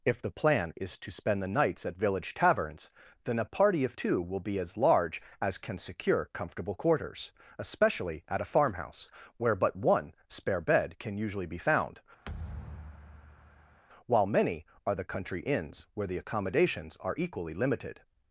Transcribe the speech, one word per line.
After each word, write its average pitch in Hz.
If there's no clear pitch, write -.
If 123
the 104
plan 110
is -
to -
spend 98
the 95
nights 120
at 90
village 95
taverns, 92
then 117
a 113
party 190
of -
two 156
will 92
be 98
as 87
large 104
as 98
can 98
secure 95
comfortable 92
quarters, -
especially 104
at 95
a 98
farmhouse, 98
where 117
but 101
one 101
spare 92
bed 85
can 101
usually 101
be 87
found, 127
while 107
many 110
are 101
the 95
country 92
inns 92
where 104
the 87
accommodations 98
are -
equally 95
limited. 107